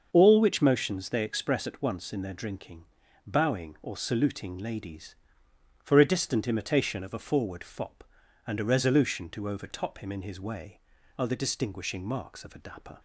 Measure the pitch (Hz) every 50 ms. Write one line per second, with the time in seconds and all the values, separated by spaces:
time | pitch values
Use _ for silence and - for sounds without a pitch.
0 | _ _ - 170 185 208 214 220 220 196 - - 151 139 127 120 - - 101 92
1 | 92 - - 117 107 107 - - - - 135 117 - 117 - - 147 127 98 90
2 | - - - 98 95 95 95 - - 107 101 92 - - 85 82 85 _ _ _
3 | _ _ _ _ _ 104 95 151 160 175 120 92 82 78 78 - - 123 101 -
4 | - - 120 117 143 143 135 - - 90 90 92 101 117 113 107 - 87 80 78
5 | - - - _ _ _ _ _ _ _ _ _ _ _ _ _ _ - 143 143
6 | 147 135 190 170 - - 135 110 107 123 113 110 - - 160 143 - - - 98
7 | 92 92 - 110 - - 151 143 120 95 90 87 - - - - 110 - _ _
8 | - _ _ _ _ _ _ _ _ - 107 101 104 110 127 131 131 131 131 147
9 | 131 - - - 92 90 - 107 101 101 101 98 - - - - - - - -
10 | - 98 101 98 90 104 90 92 92 107 113 90 82 95 - _ _ _ _ _
11 | _ _ _ - 131 113 123 113 139 127 - - 135 104 92 98 90 - - 92
12 | 92 104 131 127 85 - - - - - - - _ 95 - - - - - -